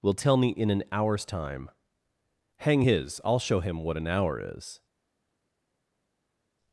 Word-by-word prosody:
Will 100 0 +3
tell 135 +8 +4
me 125 -1 +4
in 110 -1 -1
an 100 -1 0
hour's 105 +1 0
time! 70 -7 -8 0.9
Hang 150 -2 +3
his! 125 -3 +2
I'll 120 +3 +2
show 95 - +1
him 90 -3 -5
what 80 0 -3
an 80 +1 -5
hour 95 +3 -1 0.2
is!" - - -14
100 Hz, 145 wpm, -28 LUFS, 85-120 Hz, 0.9 s, tell